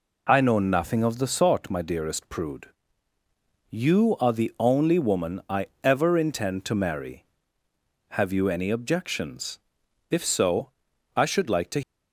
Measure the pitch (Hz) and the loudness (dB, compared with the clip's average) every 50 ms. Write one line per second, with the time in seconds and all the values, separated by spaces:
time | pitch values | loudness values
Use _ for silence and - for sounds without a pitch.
0 | _ _ _ _ _ - 123 139 131 123 113 104 98 95 92 87 87 - 123 113 | _ _ _ _ _ 4 4 4 6 4 4 4 2 2 2 0 0 0 -2 0
1 | 113 117 113 123 135 127 - - 180 180 147 95 - - 92 90 85 80 87 82 | 0 0 0 -2 -4 -4 0 2 2 2 2 0 -2 -6 -6 -6 -4 -2 -4 -4
2 | 78 - 76 - _ _ - - 85 76 135 - - - _ _ _ _ _ _ | -2 -4 -6 -8 _ _ -8 -6 -6 -6 -8 -12 -16 -20 _ _ _ _ _ _
3 | _ _ _ _ _ _ _ _ _ _ _ _ _ _ - 110 120 151 175 202 | _ _ _ _ _ _ _ _ _ _ _ _ _ _ -8 -2 2 2 4 4
4 | 226 226 202 - 127 123 117 113 113 110 - - 113 120 131 139 156 160 170 180 | 4 2 2 2 2 0 2 2 -2 -2 -2 0 2 2 4 4 2 2 2 2
5 | 147 107 98 90 82 82 92 98 - - 98 98 98 - _ _ - 135 135 131 | 2 2 0 0 0 -4 -6 -8 -8 -4 -4 -4 -4 -6 _ _ 2 2 2 4
6 | 160 175 175 170 156 156 135 - 110 95 92 95 - - 113 101 98 87 78 73 | 2 2 2 2 0 0 -2 -2 -4 -2 -4 -4 -4 -2 -2 0 0 0 -2 -4
7 | 67 64 65 - _ _ _ _ _ _ _ _ _ _ _ _ _ _ _ _ | -8 -10 -14 -16 _ _ _ _ _ _ _ _ _ _ _ _ _ _ _ _
8 | _ _ - - 104 92 98 95 95 98 87 87 92 98 110 117 120 117 165 180 | _ _ -2 -2 -2 0 0 0 0 0 0 -2 -2 -2 -4 -4 -2 -4 -4 -4
9 | - - - - 90 71 64 - - - - _ _ _ _ _ _ _ _ _ | -4 -8 -8 -6 -6 -8 -10 -12 -14 -14 -14 _ _ _ _ _ _ _ _ _
10 | _ _ - 170 - - - - 101 90 87 107 139 _ _ _ _ _ _ _ | _ _ -4 -4 -2 -2 0 2 2 2 2 -2 -4 _ _ _ _ _ _ _
11 | _ _ _ 123 135 - - 202 180 123 101 87 87 _ - 147 135 _ _ _ | _ _ _ 0 0 2 0 -4 -2 0 -2 -2 -2 _ -6 -6 -6 _ _ _
12 | _ _ | _ _